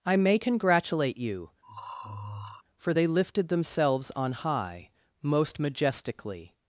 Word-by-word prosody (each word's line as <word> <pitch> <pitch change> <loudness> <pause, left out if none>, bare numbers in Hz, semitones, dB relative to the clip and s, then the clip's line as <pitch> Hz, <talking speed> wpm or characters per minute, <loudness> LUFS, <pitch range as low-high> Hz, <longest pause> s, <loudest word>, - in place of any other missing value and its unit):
I 185 +1 +2
may 195 +2 +5
congratulate 175 - +2
you, 100 -9 -6 1.3
for 170 - -1
they 165 0 +3
lifted 185 +2 0
themselves 150 -6 0
on 130 -2 -3
high 95 - -4 0.3
most 150 +1 0
majestically!" 125 - -4
150 Hz, 110 wpm, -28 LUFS, 125-175 Hz, 1.3 s, may